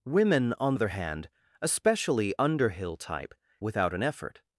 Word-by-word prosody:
Women, 145 - +4
on 135 0 +2
other 115 -5 +1
hand, 80 -5 -6 0.3
especially 155 - +2
Underhill 110 - +1
type, - - -8 0.3
without 100 -4 0
an 90 - -3
effort. - - -4
115 Hz, 130 wpm, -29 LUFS, 95-145 Hz, 0.3 s, Women